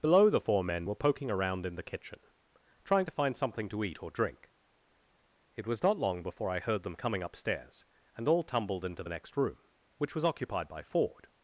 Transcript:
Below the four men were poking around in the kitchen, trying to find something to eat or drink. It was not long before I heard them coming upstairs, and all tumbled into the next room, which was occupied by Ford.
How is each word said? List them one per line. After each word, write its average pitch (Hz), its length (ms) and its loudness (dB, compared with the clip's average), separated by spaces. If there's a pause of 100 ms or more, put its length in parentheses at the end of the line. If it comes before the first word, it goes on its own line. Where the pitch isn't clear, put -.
Below 190 300 8
the 131 100 4
four 101 220 4
men 87 240 -2
were 101 100 -2
poking 139 340 0
around 92 360 0
in 87 100 -4
the 85 80 -8
kitchen, - 360 -12 (640)
trying 190 220 2
to 165 80 -6
find 139 240 0
something 113 340 -2
to 107 140 -2
eat 95 200 -6
or 82 80 -8
drink. 87 400 -2 (1040)
It 104 100 -8
was 113 160 -2
not 202 160 4
long 92 240 0
before 92 280 -4
I 90 100 0
heard 104 240 -2
them 90 120 -6
coming 101 280 -4
upstairs, - 600 -6 (320)
and 117 120 -4
all 165 160 2
tumbled 98 420 -2
into 90 160 -6
the 87 80 -8
next 85 300 -8
room, 120 220 0 (380)
which 147 160 -4
was 156 120 -2
occupied 104 420 -2
by 78 160 -10
Ford. - 460 -2 (160)